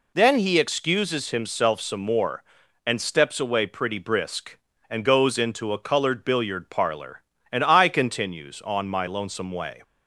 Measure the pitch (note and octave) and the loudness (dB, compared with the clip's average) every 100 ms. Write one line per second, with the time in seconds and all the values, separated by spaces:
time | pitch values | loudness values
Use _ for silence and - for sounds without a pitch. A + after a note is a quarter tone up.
0 | _ - A#3 C#4 F#3+ E3+ C#3+ - D#3+ F#3+ | _ 4 6 6 4 2 2 -2 0 0
1 | F#3+ D#3+ - A#2 A2 - A#2 G#2+ - G#2 | 0 -4 -4 -4 -4 2 2 2 -4 -4
2 | G2+ A#2 F2+ B1+ _ _ _ _ - A#2+ | 0 0 0 -4 _ _ _ _ -4 -4
3 | - D#3 D3+ - B2+ A#2 G#2 - A#2+ G#2 | 0 2 2 0 0 0 0 -4 -4 -4
4 | F2 A2 E2 - - - _ _ _ A2+ | -2 -2 -2 -8 -14 -20 _ _ _ -2
5 | G#2+ C3+ C3+ B2 A#2 A2+ A2 G#2 - C#3+ | 4 4 4 2 -2 -2 -4 -4 0 0
6 | C#3 B2 - B2+ A2 F#2+ - - F2 D2+ | 2 -2 0 0 0 -6 -6 -2 -2 -2
7 | C2 D2 _ _ _ B2+ C#3 E3+ F3+ D3+ | -12 -18 _ _ _ -2 4 6 6 2
8 | B2+ - G2 E2 C#2+ - G#2 G2+ G2 F#2+ | 0 -2 -6 -6 -14 -14 -4 -4 -2 -4
9 | F2+ G2+ G2+ - F#2 F2 D#2 A#1 _ _ | -4 -4 -6 -8 -8 -6 -8 -10 _ _